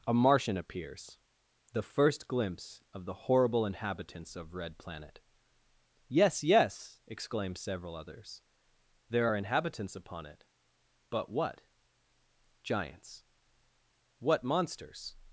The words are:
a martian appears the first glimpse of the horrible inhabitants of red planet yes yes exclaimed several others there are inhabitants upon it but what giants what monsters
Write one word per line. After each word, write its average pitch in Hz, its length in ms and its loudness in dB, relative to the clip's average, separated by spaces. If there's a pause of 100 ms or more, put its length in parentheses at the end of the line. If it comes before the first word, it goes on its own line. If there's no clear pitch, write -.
a 120 80 4
martian 123 420 6
appears - 600 -8 (540)
the 110 100 -2
first - 440 2
glimpse 104 540 -4 (100)
of 92 140 -12
the 95 80 -6
horrible 120 540 4
inhabitants 92 680 -6
of 85 200 -12
red 82 240 -8
planet 78 400 -12 (880)
yes 170 360 4
yes 156 640 4
exclaimed 101 540 -4
several 90 360 -6
others - 460 -14 (680)
there 117 160 2
are 110 100 2
inhabitants 104 600 -2
upon 82 280 -12
it 73 200 -20 (640)
but - 200 -2
what 139 340 -4 (1000)
giants 90 600 -6 (960)
what 131 260 2
monsters 147 720 -4 (160)